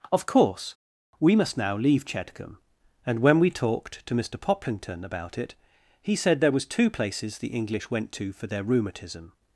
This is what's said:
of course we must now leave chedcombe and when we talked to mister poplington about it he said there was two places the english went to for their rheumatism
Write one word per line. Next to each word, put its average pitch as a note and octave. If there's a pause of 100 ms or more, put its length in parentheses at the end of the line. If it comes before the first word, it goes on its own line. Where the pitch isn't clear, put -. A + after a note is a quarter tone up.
(100)
of -
course C3 (440)
we E3+
must G#3
now G2+
leave C3+
chedcombe - (480)
and A#2
when D3
we F3
talked -
to A#2+
mister A#2
poplington G2+
about F2
it A#2+ (480)
he G#3
said E3
there D3+
was C3+
two A#3
places G#2+
the A2+
english A2
went A2
to G2
for -
their G2+
rheumatism G2 (220)